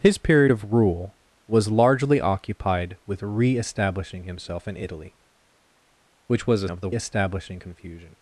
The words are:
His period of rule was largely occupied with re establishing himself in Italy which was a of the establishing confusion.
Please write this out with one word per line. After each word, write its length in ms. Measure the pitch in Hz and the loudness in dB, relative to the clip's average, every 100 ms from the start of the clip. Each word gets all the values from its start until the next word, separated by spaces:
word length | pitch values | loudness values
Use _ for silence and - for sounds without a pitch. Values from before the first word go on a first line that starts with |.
His 160 | 302 302 | 4 4
period 340 | - 156 139 | 2 4 6
of 240 | 113 101 | 2 2
rule 440 | 117 104 87 90 _ _ _ - | 4 4 2 -8 _ _ _ 0
was 240 | 110 104 | 0 2
largely 480 | 110 120 135 139 143 | 4 4 4 2 2
occupied 760 | 90 95 - - 98 90 90 95 | 2 -2 -6 -6 -2 -2 -4 -10
with 160 | - 98 | -10 -8
re 360 | 101 107 123 127 | -4 2 2 2
establishing 680 | 113 - 98 92 87 92 | -4 -2 -2 -2 -8 -12
himself 440 | 90 90 - 87 - | -12 -12 -10 -10 -8
in 100 | 95 | -10
Italy 420 | 92 82 85 _ _ _ _ _ _ _ _ _ _ _ - | -10 -12 -16 _ _ _ _ _ _ _ _ _ _ _ -4
which 180 | 120 - | -2 0
was 160 | 110 | 0
a 60 | 98 | -2
of 160 | 90 | -6
the 80 | 98 | -6
establishing 680 | 113 - 107 95 95 - 92 | -6 -4 -2 -2 -4 -10 -16
confusion. 580 | 90 87 90 85 85 82 | -16 -16 -16 -18 -20 _